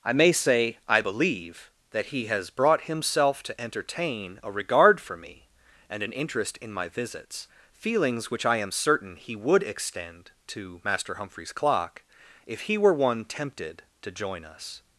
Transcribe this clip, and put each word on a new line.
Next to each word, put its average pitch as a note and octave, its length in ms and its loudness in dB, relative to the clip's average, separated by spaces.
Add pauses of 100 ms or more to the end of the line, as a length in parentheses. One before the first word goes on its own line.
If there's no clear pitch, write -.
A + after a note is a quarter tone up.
I A#2+ 100 0
may D#3+ 180 8
say, A#2 460 2 (100)
I A2 140 6
believe, G#2 720 -2 (200)
that G#2+ 160 -2
he B2 200 -4
has G2+ 240 -2
brought D3 300 4
himself D3+ 640 0
to - 180 -10
entertain A2 800 -6
a A2 80 -8
regard C3+ 500 6
for F2+ 160 -12
me, - 320 -20 (400)
and G#2 140 -4
an G#2 100 -4
interest B2+ 460 -4
in A2 140 -12
my F2+ 160 -4
visits; - 600 -8 (240)
feelings D3 580 0
which A#2 140 -4
I A#2 120 4
am G2+ 140 -4
certain G2 460 0
he A#2 200 -12
would D#3 260 2
extend - 680 -8 (160)
to F2+ 340 -10
Master G2 320 -4
Humphrey's F#2+ 380 -12
Clock A2 500 -2 (440)
if A2 160 -8
he G#3+ 140 -2
were G3+ 160 6
one B2 320 2
tempted A#2 580 -10 (200)
to G2+ 80 -8
join F#2 340 -8
us. - 380 -16 (160)